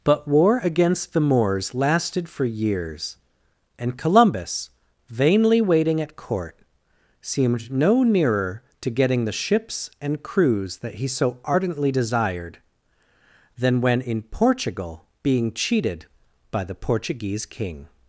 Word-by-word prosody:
But 145 0 +2
war 170 +12 +5
against 175 0 +1
the 165 - +2
Moors 115 -8 +1
lasted 170 +5 0
for 145 -6 -3
years, 100 -9 -4 0.6
and 125 +1 -5
Columbus, 155 - +3 0.4
vainly 210 - +4
waiting 160 -5 +3
at 155 0 -8
Court, 85 - -7 0.6
seemed 120 -2 -1
no 195 - +4
nearer 115 - +1 0.2
to - - -3
getting 130 -1 +1
the 105 - -3
ships 220 +2 -2
and 145 +1 -4
crews 105 - 0
that 115 -3 -10
he 130 +6 -4
so 130 -2 -1
ardently 175 -7 0
desired 115 -10 -2 1.0
than 125 0 +2
when 125 0 +2
in 115 -3 -4
Portugal 110 - -2 0.2
being 125 -5 +1
cheated 90 - -1 0.4
by - - -3
the - - -9
Portuguese 105 -1 -4
King. 85 - -9
130 Hz, 125 wpm, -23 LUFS, 110-165 Hz, 1.0 s, war